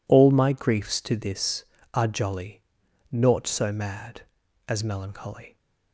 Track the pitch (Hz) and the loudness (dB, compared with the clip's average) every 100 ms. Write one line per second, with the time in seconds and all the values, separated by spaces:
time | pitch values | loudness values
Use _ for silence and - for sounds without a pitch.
0 | - 135 139 135 135 135 - 107 - - | 6 8 8 6 2 0 0 -2 -2 -8
1 | - 113 101 95 - - _ _ _ 127 | -4 -4 -4 -6 -6 -8 _ _ _ -2
2 | 113 107 101 95 95 - _ _ _ _ | -2 -2 -4 -6 -10 -16 _ _ _ _
3 | _ 120 127 95 - - 107 104 104 101 | _ 2 4 2 -2 -4 -4 -4 -8 -8
4 | 113 - - _ _ _ - 107 107 98 | -14 -18 -20 _ _ _ -8 -6 -4 -6
5 | 95 98 104 101 - _ _ _ _ | -10 -12 -14 -14 -20 _ _ _ _